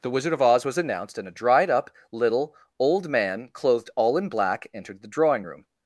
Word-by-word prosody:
The 125 - -4
Wizard 135 +6 -1
of 155 - -2
Oz 120 0 +5
was 135 +2 -5
announced, 175 - -4
and - - -8
a - - -14
dried - - +3
up, - - 0 0.2
little, 470 -2 -1 0.2
old 185 -2 +1
man, 115 -1 -1
clothed 115 -1 0
all 115 +1 +3
in 190 +2 -1
black, - - -2
entered 100 -1 -15
the 110 - -19
drawing 150 -3 +2
room. 90 - -16
135 Hz, 215 wpm, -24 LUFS, 115-170 Hz, 0.2 s, Oz